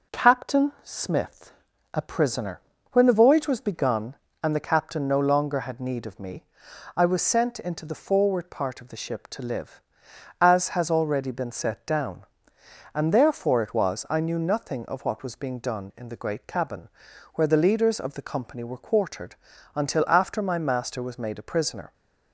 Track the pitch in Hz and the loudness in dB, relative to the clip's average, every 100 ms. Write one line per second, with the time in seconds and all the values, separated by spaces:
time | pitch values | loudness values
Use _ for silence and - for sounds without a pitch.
0 | _ - 240 254 - 277 285 - - - | _ 6 6 6 2 2 2 -2 -16 -10
1 | - 156 - - - _ _ _ _ 156 | -2 -2 -2 -10 -20 _ _ _ _ -8
2 | - - 143 127 104 87 _ _ _ 247 | -6 0 0 0 -6 -10 _ _ _ 4
3 | 254 214 240 311 302 254 - 170 131 110 | 6 8 6 6 2 -2 -2 0 0 0
4 | 110 - _ _ 156 151 - 160 - 160 | -4 -12 _ _ -2 -2 0 -2 0 -6
5 | 139 139 139 143 147 139 131 120 127 123 | 0 0 2 2 0 -4 -6 -8 -6 -6
6 | 113 - 95 143 _ _ - - - - | -8 -10 -10 -10 _ _ -20 -20 -10 0
7 | 175 180 - 233 240 233 180 165 151 - | 2 2 0 0 0 -4 -8 -8 -8 -10
8 | - 196 202 185 - - 135 - 123 113 | 0 2 2 0 -6 -6 -6 -6 -14 -12
9 | - 113 - - 123 110 78 - _ _ | -8 -8 -8 -10 -6 -6 -6 -18 _ _
10 | - - - - 180 180 - 180 165 160 | -20 -20 -20 4 6 6 2 -4 0 0
11 | 156 143 131 123 123 - 120 107 - 156 | 2 -2 -2 -6 -6 -4 -6 -6 -4 -4
12 | 120 87 - _ _ _ - - - 151 | -4 -8 -18 _ _ _ -20 -20 -10 -2
13 | 156 208 302 - 156 123 107 113 95 101 | 2 4 4 2 0 2 2 0 0 0
14 | - 160 165 165 165 220 - 131 - 127 | -4 -4 -2 -2 -2 -2 -4 -8 -6 -6
15 | 131 107 127 - 135 127 123 107 98 - | -4 -6 -8 -8 -8 -6 -6 -6 -8 -14
16 | 120 117 110 104 - 185 151 98 82 _ | -14 -8 -6 -6 -6 -4 -4 -8 -14 _
17 | - - - - 156 151 175 214 226 220 | -20 -20 -12 -2 2 4 4 4 2 0
18 | 139 - - 143 120 123 120 123 - 214 | -6 -8 -6 -6 -6 -10 -10 -10 0 0
19 | 185 - 90 - _ - - 147 143 165 | 0 -8 -14 -14 _ -20 -10 -4 -2 0
20 | - 170 190 - 196 170 151 123 123 - | 4 2 2 -4 -2 -2 0 -2 -4 -8
21 | 123 120 113 104 - 170 151 110 78 _ | -8 -6 -8 -8 -4 -2 -2 -6 -16 _
22 | _ _ _ | _ _ _